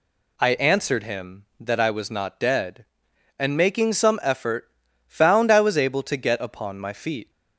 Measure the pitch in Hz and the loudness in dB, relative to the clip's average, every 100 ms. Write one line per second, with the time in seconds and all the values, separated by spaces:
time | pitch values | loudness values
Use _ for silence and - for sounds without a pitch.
0 | _ _ _ _ 127 123 143 202 - 120 | _ _ _ _ 0 2 2 2 0 -4
1 | 107 98 92 95 101 _ 117 113 113 107 | -4 -10 -10 -18 _ _ -4 0 0 0
2 | 101 107 95 _ 120 131 92 90 _ _ | -6 -6 -6 _ -2 -2 -4 -12 _ _
3 | _ _ _ - 135 147 185 190 226 208 | _ _ _ -6 -4 2 0 2 -2 2
4 | 220 220 - 131 117 117 _ _ _ _ | 2 2 -2 -2 -4 -6 _ _ _ _
5 | _ - 160 214 226 214 214 160 135 135 | _ 2 4 4 6 4 4 2 0 -2
6 | - 139 123 120 117 - 104 98 98 104 | -4 -4 -2 -2 -4 -8 -8 -6 -10 -8
7 | 160 135 - _ _ | -8 -8 -12 _ _